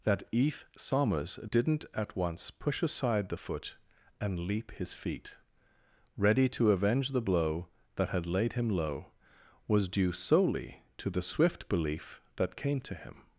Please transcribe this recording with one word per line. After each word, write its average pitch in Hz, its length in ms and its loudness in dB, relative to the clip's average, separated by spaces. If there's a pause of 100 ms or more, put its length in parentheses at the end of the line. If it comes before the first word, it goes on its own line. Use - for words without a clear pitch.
That 101 200 0 (100)
Eph 131 320 0 (120)
Somers 101 580 0 (140)
didn't 147 440 2
at 107 220 -4
once 87 360 -4
push - 300 -4
aside 113 480 0
the - 80 -4
foot - 420 -8 (440)
and 98 180 -2
leap 101 340 -4
his - 200 -6
feet, - 460 -8 (800)
ready 107 340 4
to 110 200 4
avenge 110 400 2
the 127 100 0
blow 87 480 2 (260)
that 92 140 0
had 87 180 -2
laid 95 280 0
him 120 140 -2
low, 78 380 -2 (640)
was 104 200 4
due 92 240 4
solely 147 680 0 (140)
to - 140 -4
the 90 120 -2
swift - 460 0
belief 78 520 -2 (160)
that 92 200 -2
came 139 240 -2
to - 140 -10
him. - 320 -16 (120)